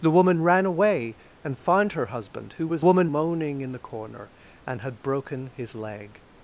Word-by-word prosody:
The 160 -1 +4
woman 180 0 +6
ran 180 +3 +5
away 185 - +1 0.3
and 140 -4 -6
found 190 +9 +2
her - - -2
husband, 100 -4 -10
who 160 - -3
was 165 0 -2
woman 180 -2 +6
moaning 155 -2 -2
in 130 -1 -7
the 125 - -9
corner, 110 -2 -13 0.3
and 130 -2 -7
had 130 -5 -9
broken 135 -1 -5
his 125 -2 -10
leg. 105 -1 -11
140 Hz, 185 wpm, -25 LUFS, 120-175 Hz, 0.3 s, woman